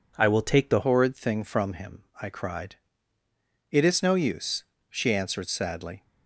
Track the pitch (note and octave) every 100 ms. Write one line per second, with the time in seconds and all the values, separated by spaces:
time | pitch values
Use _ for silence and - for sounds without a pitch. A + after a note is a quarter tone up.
0 | _ - G#2+ A2 - C#3 - G#2+ C3+ B2
1 | C3 C3 B2 G#2+ G2+ A2+ G2 F#2 G2 E2+
2 | _ - G2+ - F#2 E2+ F2+ - _ _
3 | _ _ _ _ _ _ _ D3 E3 F3
4 | F#3 F#3+ C#3 D#2 - - _ _ _ -
5 | B2+ G2+ F#2+ - F#2 - F2+ E2+ E2+ G2+
6 | _ _